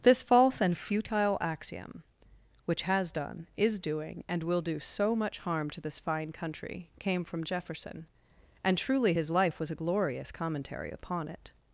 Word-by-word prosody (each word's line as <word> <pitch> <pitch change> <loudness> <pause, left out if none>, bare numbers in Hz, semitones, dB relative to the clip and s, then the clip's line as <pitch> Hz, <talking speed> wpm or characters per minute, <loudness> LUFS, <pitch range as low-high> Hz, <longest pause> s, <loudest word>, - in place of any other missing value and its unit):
This 250 +1 +9
false 250 +1 +7
and 180 -4 +4
futile 205 +1 +1
axiom, 160 -2 -5 0.6
which 170 -1 0
has 190 -1 +2
done, 165 +3 -6
is 215 0 +3
doing, 155 -2 -4
and 175 -1 -2
will 175 +2 +1
do 160 -2 -3
so 205 +8 +2
much 215 -2 -1
harm 160 -4 -2
to - - -5
this 155 -1 -6
fine 155 -1 -3
country, 165 +2 -8
came 185 -2 0
from 165 -1 -6
Jefferson; 165 -2 -5 0.6
and 190 -1 +4
truly 255 -4 +3
his 165 -1 0
life 180 -2 +3
was 160 0 -3
a 160 - -7
glorious 180 +4 -1
commentary 160 -5 -5
upon 170 -4 -5
it. 160 - -13
175 Hz, 170 wpm, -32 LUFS, 160-205 Hz, 0.6 s, This